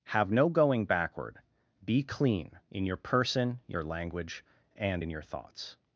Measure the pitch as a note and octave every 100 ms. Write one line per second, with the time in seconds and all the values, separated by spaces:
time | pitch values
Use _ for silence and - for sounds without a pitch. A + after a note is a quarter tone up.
0 | - A2 G2+ A2+ E3 E3 D3 B2 G#2 F2+
1 | E2 - A#1 - _ _ _ _ G2 A#2+
2 | C#3 - C#3 G2 D2 - _ G2 F#2+ F2+
3 | - B2+ B2 C3 B2 B2 - F2 D#2 E2
4 | E2+ E2+ E2+ - _ _ _ - G2 F2+
5 | E2 D#2 - D2 - - - - _